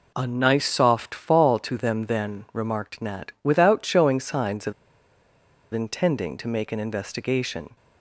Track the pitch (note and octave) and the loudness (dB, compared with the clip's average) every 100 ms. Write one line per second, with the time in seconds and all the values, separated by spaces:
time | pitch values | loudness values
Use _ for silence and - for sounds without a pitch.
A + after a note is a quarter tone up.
0 | _ - B2+ B2 C3 C#3 - - B2 A#2 | _ -6 -4 2 4 4 0 4 4 4
1 | - - - D#3+ D3 A#2 - A#2+ A#2 A2 | -2 -16 2 6 6 4 -2 -4 -2 -2
2 | A2 A2+ G#2 G#2 - A#2 A2 G#2+ G#2 - | -2 -2 -2 -8 -8 -6 -4 -4 -6 -8
3 | A2 F#2+ - _ C#3+ D3 F3+ G#3+ - F#3 | -8 -8 -12 _ 0 4 4 2 0 4
4 | D3+ C3 - C#3+ G#2+ G#2 G#2+ - _ _ | 4 2 -2 -4 -2 -4 -6 -10 _ _
5 | _ _ _ _ _ _ _ A2+ A2+ - | _ _ _ _ _ _ _ -6 -6 -2
6 | F3+ B2+ F2 C#2+ A#2+ A2+ A2 G#2+ G#2+ G#2 | 0 0 -4 -6 -4 -4 -4 -6 -4 -6
7 | G2 - - C3 B2 F2+ D2+ _ _ _ | -8 -8 -4 -4 -4 -10 -12 _ _ _